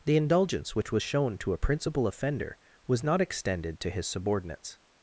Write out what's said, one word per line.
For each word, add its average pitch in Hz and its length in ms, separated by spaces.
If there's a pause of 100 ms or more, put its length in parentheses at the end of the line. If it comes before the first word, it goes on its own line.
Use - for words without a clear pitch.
The 151 120
indulgence 156 580
which 107 160
was 107 120
shown 131 380
to - 140
a 82 40
principal 143 500
offender 135 500 (300)
was 123 160
not 160 180
extended 85 600
to - 80
his 87 180
subordinates. 92 720 (240)